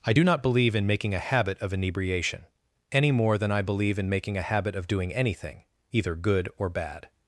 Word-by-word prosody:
I 110 - +3
do 150 +8 +7
not 170 -6 +4
believe 125 -3 +3
in 100 -2 +1
making 105 0 0
a 90 - -1
habit 100 -3 0
of 100 -1 -4
inebriation, 95 -2 -2 0.5
any 145 +1 +5
more 110 -4 +3
than 105 0 -1
I 100 0 +1
believe 105 +1 -1
in 95 -2 -2
making 100 +1 -2
a 95 - -2
habit 105 +2 -1
of 90 -2 -6
doing 90 -3 -2
anything, 125 -6 -3 0.3
either 95 -7 0
good 90 +2 0
or 100 -2 -2
bad. 85 - -7
100 Hz, 215 wpm, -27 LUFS, 95-110 Hz, 0.5 s, do